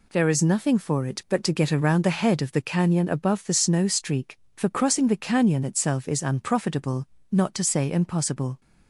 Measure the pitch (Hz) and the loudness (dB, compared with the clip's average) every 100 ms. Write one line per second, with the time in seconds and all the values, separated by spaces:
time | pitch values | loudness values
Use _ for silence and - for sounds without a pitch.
0 | _ 180 160 156 165 208 285 226 - 143 | _ 0 2 4 2 2 2 0 0 -2
1 | 127 131 - 185 - 160 151 151 151 165 | -2 -8 -4 -2 0 0 0 2 2 2
2 | 185 165 226 165 135 151 - 180 180 175 | 2 0 0 0 0 -4 -2 0 2 2
3 | 175 170 190 202 - 175 - 170 196 - | 0 -2 -2 -2 -2 -2 2 2 0 -2
4 | - 139 - - - - 202 - 269 277 | -4 -4 -4 -18 -20 -4 -4 0 0 2
5 | 254 220 - 247 233 143 135 - 156 135 | 0 0 0 2 4 2 -2 -2 -2 -2
6 | - 143 139 135 - 233 - 143 139 131 | -2 -4 -2 -4 -2 -2 -2 -4 -4 -6
7 | 135 - _ 190 185 - 180 160 139 170 | -8 -16 _ 0 0 -2 -2 0 0 0
8 | 175 170 - 139 131 131 _ _ | -2 -2 -4 -4 -6 -8 _ _